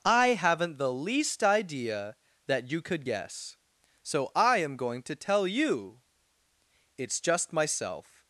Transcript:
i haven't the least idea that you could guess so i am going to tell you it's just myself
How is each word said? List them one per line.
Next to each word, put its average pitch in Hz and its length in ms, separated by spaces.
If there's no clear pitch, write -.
i 240 260
haven't 170 480
the 135 140
least 220 520
idea 131 720
that 127 260
you 165 100
could 156 240
guess - 540
so - 340
i 226 220
am 147 180
going 123 280
to 151 120
tell 202 320
you 170 540
it's - 240
just - 320
myself 110 800